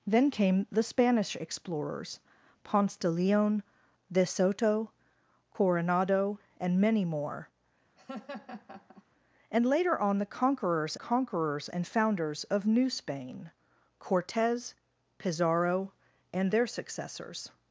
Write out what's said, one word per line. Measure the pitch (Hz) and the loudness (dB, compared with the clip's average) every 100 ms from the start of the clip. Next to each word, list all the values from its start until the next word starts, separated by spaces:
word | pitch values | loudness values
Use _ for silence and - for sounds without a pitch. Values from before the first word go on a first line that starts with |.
Then | - 220 277 | 2 2 2
came | - 196 185 196 | 4 2 2 0
the | 202 | -2
Spanish | 226 - 240 240 196 | 0 2 2 2 0
explorers, | - 160 - - 156 147 139 180 - _ _ _ _ | -6 -8 -10 -6 -4 -4 -6 -10 -14 _ _ _ _
Ponce | - 208 202 | -2 2 2
de | - 180 | 0 -2
Leon, | 165 185 208 208 214 - _ _ _ _ | 2 2 2 2 -2 -6 _ _ _ _
De | 185 | 0
Soto, | 180 - 185 202 220 214 220 _ _ _ _ _ _ | 0 2 0 2 2 0 -4 _ _ _ _ _ _
Coronado, | - 190 175 170 180 190 196 196 202 _ _ | 0 2 2 2 2 2 2 0 -4 _ _
and | 180 185 | 0 4
many | 208 220 | 4 4
more, | 175 151 143 - 160 _ _ _ _ _ - 262 - 269 - 226 - 208 _ - _ _ _ _ _ | 0 -2 -4 -8 -12 _ _ _ _ _ -14 -14 -10 -14 -12 -18 -16 -20 _ -20 _ _ _ _ _
and | 226 240 | 0 2
later | 294 359 320 | 2 2 2
on | 208 196 | 2 0
the | 202 | -2
conquerors | - 254 277 185 165 156 | 0 0 2 0 0 -2
conquerors | - - 240 262 170 160 143 - | -6 -2 -2 0 0 0 -2 -4
and | 180 175 | -6 -2
founders | 233 220 196 156 147 | 0 2 0 -2 -6
of | - 202 208 | -2 0 2
New | 226 262 | 2 2
Spain, | - - 139 127 - 165 _ _ _ _ _ | -2 -8 -8 -8 -12 -16 _ _ _ _ _
Cortes, | - 185 175 226 226 240 - - _ _ _ _ | 0 0 0 0 0 -2 -8 -18 _ _ _ _
Pizarro, | 190 160 165 165 175 185 196 _ _ _ _ | -6 0 2 4 2 0 -4 _ _ _ _
and | 180 190 | -2 2
their | 214 240 | 2 0
successors. | - - - 147 - - 170 - _ _ | -4 -10 -10 -12 -12 -12 -14 -14 _ _